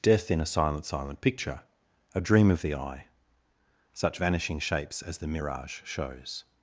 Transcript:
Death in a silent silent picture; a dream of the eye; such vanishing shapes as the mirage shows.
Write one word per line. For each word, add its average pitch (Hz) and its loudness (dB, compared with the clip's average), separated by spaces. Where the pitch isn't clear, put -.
Death 107 4
in 82 2
a 76 -2
silent 76 0
silent 71 -8
picture; 127 -2
a 95 0
dream 107 8
of 90 2
the 76 -2
eye; 67 -8
such - -2
vanishing 87 -2
shapes - -4
as 87 -10
the 85 -8
mirage 71 -6
shows. 65 -10